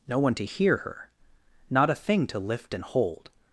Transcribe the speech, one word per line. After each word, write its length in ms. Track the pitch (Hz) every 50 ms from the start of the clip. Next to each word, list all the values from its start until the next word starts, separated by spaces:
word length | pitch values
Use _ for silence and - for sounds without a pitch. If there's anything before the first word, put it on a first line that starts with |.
| _
No 100 | - 123
one 160 | 135 143 131 113
to 100 | - 104
hear 340 | 101 - - 190 196 143
her! 340 | - - - - - - _ _ _ - _ - _ _ _ _ _ - _
Not 200 | 127 131 143 151
a 60 | 147
thing 300 | - - - 214 202 139
to 120 | - - 104
lift 340 | 95 101 117 120 - _ -
and 100 | 95 98
hold! 480 | - - 131 113 87 78 - _ - _ _ _ _